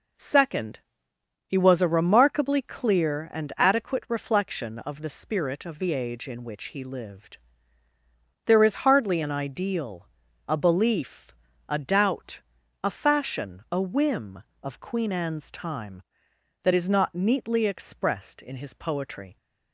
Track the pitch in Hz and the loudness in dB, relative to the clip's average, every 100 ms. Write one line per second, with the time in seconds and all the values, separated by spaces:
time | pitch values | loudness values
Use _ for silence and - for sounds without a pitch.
0 | _ _ - 285 269 151 110 - _ _ | _ _ 0 2 2 -4 -6 -12 _ _
1 | _ _ _ _ _ 190 185 170 175 165 | _ _ _ _ _ 4 6 6 4 2
2 | 175 214 277 - 277 285 - - 240 190 | 4 6 6 2 0 -2 -4 -4 2 2
3 | 160 147 160 156 151 - 175 214 - 262 | 2 -2 -6 -6 -6 2 2 2 -2 -6
4 | - 226 - 214 196 - 113 113 147 143 | -4 -6 0 0 0 -6 -6 -6 -8 -8
5 | 151 - - 208 139 143 175 151 185 139 | -10 -10 -4 -2 -2 -4 -8 -6 -2 -2
6 | 123 120 - 120 117 104 - 143 131 131 | -4 -6 -8 -10 -10 -10 -10 -10 -8 -8
7 | 107 98 - - _ _ _ _ _ _ | -10 -14 -20 -20 _ _ _ _ _ _
8 | _ _ _ _ - 220 214 - 277 277 | _ _ _ _ 4 6 6 4 4 4
9 | 214 170 151 143 143 135 190 185 123 90 | 4 -2 0 -2 -4 -4 -2 -2 -4 -10
10 | _ _ _ _ - 156 175 170 233 208 | _ _ _ _ -4 2 4 4 2 0
11 | 135 - - _ _ _ - 147 135 196 | -4 -12 -20 _ _ _ -6 -6 2 2
12 | 202 165 - - _ _ _ _ 202 - | 2 0 -8 -16 _ _ _ _ -6 0
13 | 196 196 - - 101 90 - 180 190 233 | 2 2 0 -4 -6 -10 -4 -2 0 2
14 | 302 196 104 95 _ _ 139 - - 233 | 2 0 -6 -12 _ _ -10 -10 -6 -2
15 | 226 180 165 160 - - 170 139 104 95 | -2 -2 -2 -4 -8 -10 -6 -6 -8 -12
16 | _ _ _ _ _ _ 185 180 180 202 | _ _ _ _ _ _ 2 2 2 2
17 | 190 175 196 269 - 233 214 - - - | 2 0 0 0 0 0 0 -2 -10 -2
18 | 175 101 - - - 131 139 - - 143 | -2 -2 -8 -16 -12 -10 -10 -8 -4 -4
19 | 135 - 98 - _ _ _ | -6 -10 -14 -18 _ _ _